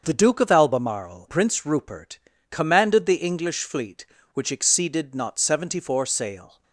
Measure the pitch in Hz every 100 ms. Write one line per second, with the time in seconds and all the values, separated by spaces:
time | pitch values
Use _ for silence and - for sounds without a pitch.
0 | - 127 220 233 247 170 151 127 120 104
1 | 90 90 - 165 220 - 147 151 - 90
2 | - - _ _ _ - 156 175 214 214
3 | 175 180 175 175 170 156 - 147 110 90
4 | - _ _ - 127 135 - - 175 156
5 | 143 131 113 - - 151 170 180 - 131
6 | 131 - 110 95 90 _ _